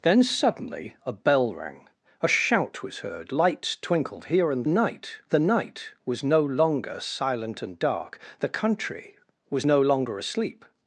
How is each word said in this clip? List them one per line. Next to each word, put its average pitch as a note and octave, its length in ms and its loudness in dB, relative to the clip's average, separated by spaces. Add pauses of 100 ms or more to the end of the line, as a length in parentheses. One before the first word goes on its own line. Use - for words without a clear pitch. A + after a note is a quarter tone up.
Then G#3 220 6
suddenly - 720 -2 (100)
a B2+ 80 -4
bell B2+ 400 2
rang, D#2 340 -12 (340)
a E3+ 60 0
shout - 540 0
was - 180 -10
heard, E2+ 320 -10
lights D#3 440 0
twinkled D3 500 -2
here F3 240 2
and B2 160 -2
night. F3 640 -2
The D#3 100 4
night E3 540 0 (120)
was B2 180 -4
no D3+ 180 4
longer C#3 600 0
silent A#2 640 -4
and F#2+ 160 -10
dark. G2+ 400 -2 (200)
The C3+ 100 -2
country - 680 -4 (340)
was C#3 180 0
no C#3+ 160 6
longer C3+ 380 2
asleep. - 460 -6 (220)